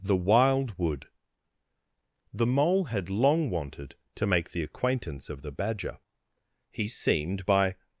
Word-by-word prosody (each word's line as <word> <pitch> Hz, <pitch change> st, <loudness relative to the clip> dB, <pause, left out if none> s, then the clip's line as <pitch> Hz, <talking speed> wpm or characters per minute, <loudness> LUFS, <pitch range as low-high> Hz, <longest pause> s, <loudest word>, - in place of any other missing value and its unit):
THE 95 Hz, -1 st, +2 dB
WILD 120 Hz, +3 st, +3 dB
WOOD 80 Hz, -6 st, -2 dB, 1.3 s
The 115 Hz, -, +1 dB
Mole 160 Hz, +9 st, +3 dB
had 105 Hz, -, -4 dB
long 135 Hz, +9 st, +2 dB
wanted 70 Hz, -4 st, -6 dB, 0.2 s
to -, -, -1 dB
make 90 Hz, -3 st, +1 dB
the 85 Hz, -, -3 dB
acquaintance 85 Hz, -, -3 dB
of 70 Hz, -2 st, -8 dB
the 75 Hz, -, -7 dB
Badger. 100 Hz, +8 st, -4 dB, 0.7 s
He 105 Hz, -, -3 dB
seemed, 95 Hz, -4 st, +1 dB
by 95 Hz, -1 st, +3 dB
100 Hz, 135 wpm, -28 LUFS, 85-125 Hz, 1.3 s, WILD